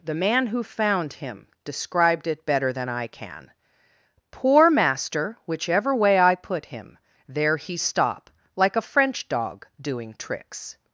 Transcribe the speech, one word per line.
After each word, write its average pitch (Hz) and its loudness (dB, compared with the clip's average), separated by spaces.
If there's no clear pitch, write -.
The 156 -4
man 220 0
who 226 -4
found 202 -2
him 117 -10
described 170 0
it 156 -4
better 135 0
than 127 -6
I 120 -4
can. 76 -16
'Poor 302 6
master, 165 0
whichever 175 -2
way 202 4
I 180 6
put 180 -6
him, - -14
there 151 0
he 170 -10
stop, - -2
like 190 0
a 226 -2
French - -2
dog 113 -4
doing 117 -6
tricks. - -12